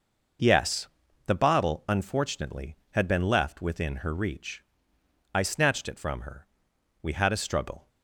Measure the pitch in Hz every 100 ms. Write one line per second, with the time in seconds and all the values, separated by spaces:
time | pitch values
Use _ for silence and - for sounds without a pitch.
0 | _ _ _ _ 120 85 - - - _
1 | _ _ - 95 139 160 87 78 - 101
2 | - 135 143 - 73 67 69 - _ 110
3 | 92 90 92 117 69 - 87 - 78 67
4 | 82 80 101 69 - - _ _ _ _
5 | _ _ _ 95 98 - 147 - - -
6 | 80 65 67 65 _ _ _ _ _ _
7 | 82 76 98 104 - 76 - - _ _